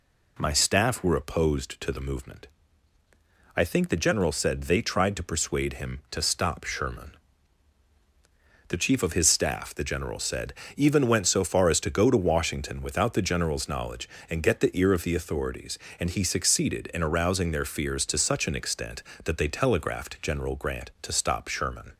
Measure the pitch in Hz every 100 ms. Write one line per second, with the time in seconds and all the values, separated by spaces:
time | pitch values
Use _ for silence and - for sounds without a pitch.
0 | _ _ _ - 76 73 - 95 120 117
1 | 90 71 - - 80 71 - - - -
2 | 67 65 - - - _ _ _ _ _
3 | _ _ _ _ _ - 85 90 87 85
4 | - 113 85 - 80 69 69 95 - 95
5 | 98 101 87 78 - 73 69 - 65 64
6 | _ - - - 87 - - - 65 57
7 | 60 - _ _ _ _ _ _ _ _
8 | _ _ _ _ _ _ _ 87 - 135
9 | 87 87 82 - 82 55 - - 71 69
10 | 65 52 - 62 57 - - - 147 143
11 | 123 117 87 98 92 92 90 78 - 85
12 | 120 123 87 82 85 69 - 67 67 85
13 | 113 - 92 87 82 71 - 67 60 60
14 | - - - 82 - - 127 87 95 90
15 | 87 85 - 76 65 69 62 - - -
16 | 87 101 92 95 - - 131 58 - 87
17 | 80 85 85 95 85 78 71 - 71 69
18 | - - - 69 - 67 - - 58 58
19 | - - - 78 78 - 131 98 - 58
20 | - - - 71 65 67 73 64 - _
21 | - - - 58 - - 71 60 -